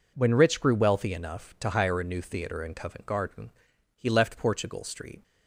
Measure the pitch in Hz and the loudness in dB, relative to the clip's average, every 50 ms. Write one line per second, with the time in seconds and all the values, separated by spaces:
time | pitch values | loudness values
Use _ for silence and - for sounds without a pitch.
0 | _ _ _ 135 127 117 117 123 160 160 - - - 139 120 104 110 104 101 98 | _ _ _ 0 2 4 6 6 6 6 4 2 2 2 4 6 4 4 4 2
1 | - 101 87 87 82 78 82 98 - - - _ - 107 98 113 98 92 90 90 | 0 -6 -6 -6 -8 -8 -10 -10 -12 -18 -14 _ -6 -2 0 2 2 2 0 -2
2 | 90 90 90 90 - - - 92 82 - - 82 80 80 82 - - 85 - - | -2 -4 -6 -6 -6 -6 -8 -8 -6 -6 -8 -8 -8 -8 -10 -10 -12 -12 -12 -12
3 | - - 107 101 95 - _ - 104 120 _ _ _ _ _ _ _ _ _ _ | -8 -6 -4 -4 -4 -6 _ -14 -16 -16 _ _ _ _ _ _ _ _ _ _
4 | - 123 113 113 113 - - - - 117 104 - - - - - - - - - | -4 2 4 4 4 4 -2 -2 -2 -2 -2 -2 -6 -10 -10 -12 -12 -12 -12 -12
5 | - - - - _ _ _ _ _ | -14 -14 -14 -18 _ _ _ _ _